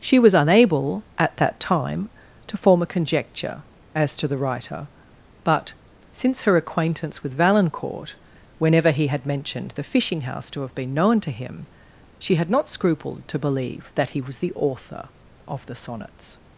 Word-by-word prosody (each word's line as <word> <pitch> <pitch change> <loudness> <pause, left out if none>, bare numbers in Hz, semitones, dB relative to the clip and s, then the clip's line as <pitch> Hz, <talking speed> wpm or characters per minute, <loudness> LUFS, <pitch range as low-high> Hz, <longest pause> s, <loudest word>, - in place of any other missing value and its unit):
She 265 - +5
was 225 -5 +9
unable, 170 - +5
at - - +2
that - - +1
time, - - -1 0.4
to 215 - -6
form 185 -4 +6
a 175 - -1
conjecture, 165 -6 -3 0.3
as 150 -2 +1
to 150 - -2
the 140 - -2
writer, 130 +1 -4 0.6
but, - - +1 0.4
since 255 0 -1
her 200 -5 +5
acquaintance 160 -1 -2
with 135 -2 -6
Valancourt, 180 -1 +1 0.4
whenever 165 0 +5
he 150 0 0
had 145 0 -4
mentioned 140 +1 -5
the 145 - -6
fishing 185 - +1
house 130 - -6
to 145 - -7
have 130 -2 -8
been 135 0 -6
known 210 +8 +4
to 160 -8 -4
him, 125 +2 -11 0.5
she 185 - +1
had 170 +1 -1
not 275 +7 +2
scrupled 160 -5 -2
to 150 - -4
believe 135 -4 -4
that 145 -4 0
he 145 - -4
was 135 0 -10
the 180 0 -3
author 135 -5 -5 0.4
of - - -9
the - - -11
sonnets. - - -9
155 Hz, 170 wpm, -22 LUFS, 140-185 Hz, 0.6 s, was